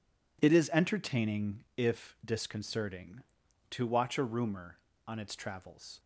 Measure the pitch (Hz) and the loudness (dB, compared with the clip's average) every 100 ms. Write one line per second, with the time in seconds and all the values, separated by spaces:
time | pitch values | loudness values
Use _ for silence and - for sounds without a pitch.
0 | _ _ _ _ 151 170 143 160 180 208 | _ _ _ _ 6 8 6 2 2 0
1 | - 123 110 104 104 104 - - 117 113 | 0 0 0 0 -4 -6 -10 0 0 0
2 | - _ 110 113 - 107 101 113 104 90 | -8 _ -6 -4 -4 -8 -6 -4 -4 -8
3 | 87 104 - _ _ _ _ - 120 120 | -14 -18 -20 _ _ _ _ -4 2 2
4 | 123 - 127 117 117 98 87 - _ _ | 2 -2 -2 -2 -2 -4 -10 -18 _ _
5 | - 113 101 - 113 95 87 76 - - | -10 -10 -8 -8 -8 -10 -14 -20 -20 -20